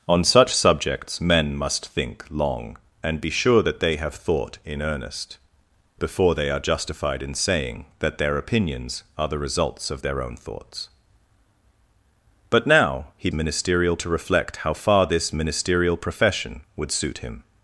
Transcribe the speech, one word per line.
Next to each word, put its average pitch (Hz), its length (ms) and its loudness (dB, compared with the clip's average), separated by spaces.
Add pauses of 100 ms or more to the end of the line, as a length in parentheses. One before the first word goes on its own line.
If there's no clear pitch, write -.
On 87 160 6
such 127 300 6
subjects - 680 2
men 80 340 4
must 71 320 -6
think 58 420 -6
long, 67 480 -4 (260)
and 80 180 -2
be 80 80 -4
sure 120 320 4
that 80 180 0
they 80 180 2
have 76 180 -6
thought 73 500 -2
in 73 160 -8
earnest, 73 560 -6 (640)
before 85 340 2
they 73 160 0
are 71 100 -2
justified 73 640 -4
in 69 140 -8
saying 65 500 -4 (140)
that 78 180 -2
their 73 200 0
opinions 71 680 -2 (140)
are 76 100 -2
the 73 120 -4
results 71 520 -4
of 67 100 -6
their 69 200 -4
own 60 140 -8
thoughts. - 540 -14 (1600)
But 117 180 4
now 85 380 4 (100)
he - 180 -2
ministerial 85 680 0
to 87 100 -8
reflect 82 480 0
how 78 160 -4
far 98 340 4
this 82 260 0
ministerial 85 640 0
profession - 640 -2 (140)
would 78 160 -6
suit - 280 -4
him. 58 260 -12 (200)